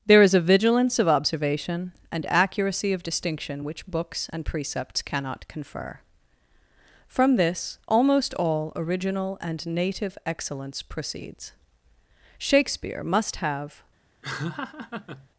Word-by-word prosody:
There 210 -1 +12
is 195 -1 +7
a 185 - +7
vigilance 230 +8 +5
of - - +3
observation 155 +3 +1 0.2
and 165 -2 -4
accuracy 195 +2 +2
of 185 -2 -2
distinction 155 -4 -4
which 155 +5 -8
books 165 -2 -4
and 160 -1 -7
precepts 150 -2 -3
cannot 135 -2 -5
confer; 150 -2 -10 1.1
from 260 0 +4
this 175 -2 0
almost 270 +4 +4
all 155 -2 -1
original 190 +3 -2
and 165 -1 -6
native 185 +4 -3
excellence 140 -4 -5
proceeds. - - -9 0.9
Shakespeare 280 -1 +2
must 205 +5 0
have 145 -3 -5
175 Hz, 110 wpm, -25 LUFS, 155-195 Hz, 1.1 s, There